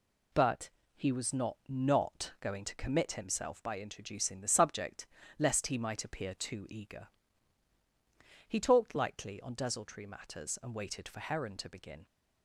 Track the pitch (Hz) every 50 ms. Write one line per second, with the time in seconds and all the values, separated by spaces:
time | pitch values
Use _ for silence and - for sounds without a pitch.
0 | _ _ _ _ _ _ _ 156 135 117 120 - - - _ _ _ _ _ -
1 | - 143 127 127 120 - - 131 123 107 - _ _ - 135 131 131 135 143 123
2 | - - _ _ - - - _ - 101 101 98 98 - - - - 123 135 165
3 | - - - - 95 92 - - - 80 - - _ 117 110 95 104 104 - -
4 | 101 - 107 98 - - 95 95 101 110 - - 170 147 - - 90 - - -
5 | - _ - - - - - - 151 139 123 - - - 139 120 113 110 110 -
6 | - 110 - - 101 95 95 _ - - - 104 98 - 104 110 101 _ - -
7 | - - _ _ _ _ _ _ _ _ _ _ _ _ _ _ _ _ _ _
8 | _ _ _ _ - - - - - _ - 220 - - 254 247 220 - - 151
9 | 123 - - - - 107 101 - - 127 120 - 131 123 - 117 107 - - -
10 | 101 101 98 - - - - 85 76 - - - - 123 113 107 104 92 - -
11 | 92 - - 107 - - 147 160 139 107 95 90 - 104 - 92 - - 71 76
12 | 90 _ _ _ _ _ _ _